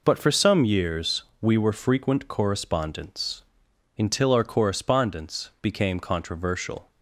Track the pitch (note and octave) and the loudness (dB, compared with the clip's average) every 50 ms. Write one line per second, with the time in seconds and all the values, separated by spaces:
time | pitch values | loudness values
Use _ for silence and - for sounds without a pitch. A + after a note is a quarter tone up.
0 | _ D#3 C#3 - - D3+ C#3+ - - G3+ G3+ F3 B2+ G#2+ G#2 F#2+ F2+ E2+ E2 E2 | _ 2 2 4 2 0 2 4 4 4 6 6 4 4 4 2 2 0 -2 -4
1 | E2 - - - - _ _ _ - A2+ A2 A2 G#2+ G#2+ G#2 - - - B2+ C3 | -4 -4 -6 -6 -8 _ _ _ 2 2 4 4 2 0 -2 0 0 0 0 2
2 | - - C3+ C#3 - _ - - G#2 G2+ G2+ - - _ F#2 E2 D#2 D#2 D#2 D#2+ | 2 0 0 0 -2 _ -4 -2 0 0 -2 -4 -2 _ -2 -2 -2 -4 -6 -10
3 | D#2 - _ - - - - - _ _ _ _ _ _ _ _ _ _ _ - | -12 -12 _ -8 -8 -8 -8 -12 _ _ _ _ _ _ _ _ _ _ _ -2
4 | G#2+ G#2 - - C3+ C3 B2+ A#2+ A2 - - A#2+ A2 G2+ F#2+ - - - C3 C3+ | -2 -2 0 0 2 4 4 2 2 0 0 0 0 2 0 -2 0 0 2 2
5 | B2+ G#2 E2 D#2+ D#2 - - - - - _ _ - A2 - - G#2+ F#2+ F2+ F2 | 2 -2 -4 -8 -12 -10 -12 -12 -12 -14 _ _ -6 -6 -2 0 -2 -2 -2 -4
6 | - - F#2+ E2+ E2+ - F2 E2 F2 F2+ F2+ - - - - - - _ _ _ | -2 -4 -4 -4 -4 -8 -10 -6 -4 -4 -4 -4 -6 -10 -10 -12 -14 _ _ _